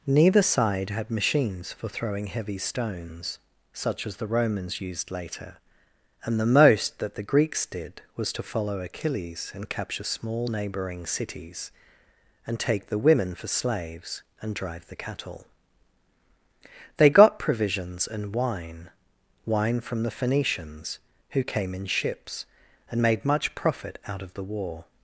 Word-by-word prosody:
Neither 165 +9 +8
side 100 - +2
had 110 +2 -4
machines 105 -4 0
for 115 - -7
throwing 105 -1 -4
heavy 105 -1 -5
stones, 90 -6 -4 0.3
such - - -3
as 100 -3 -7
the 110 - -4
Romans 105 -5 -1
used 90 -2 -5
later, 90 -3 -8 0.7
and 115 -1 0
the 110 - +1
most 125 -2 +8
that 105 - -5
the 105 - -6
Greeks 145 +8 +3
did - - -9
was - - -2
to - - -5
follow 105 -3 -3
Achilles 90 - -5
and - - -9
capture - - -4
small 115 +1 -3
neighbouring 95 -5 -4
cities, 85 +1 -5 0.7
and 115 0 -4
take 105 -5 0
the 105 - -2
women 105 - +5
for - - -10
slaves, 90 -9 -2 0.2
and 110 -1 -5
drive 85 -3 -7
the - - -13
cattle. - - -10 1.5
They 150 -1 +10
got 210 +7 +10
provisions 95 -5 0
and 105 -2 -6
wine 85 -9 -4 0.5
wine 110 +2 +1
from 115 -1 -4
the 115 - -1
Phoenicians, 100 - -1 0.3
who 135 - +1
came 95 -6 -3
in 95 +1 -7
ships, 85 - -2 0.5
and 120 0 0
made 115 +2 +3
much 145 +1 +1
profit - - -2
out 100 -1 -6
of 95 -1 -12
the 100 - -7
war. 95 -5 -6
105 Hz, 145 wpm, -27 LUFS, 90-115 Hz, 1.5 s, They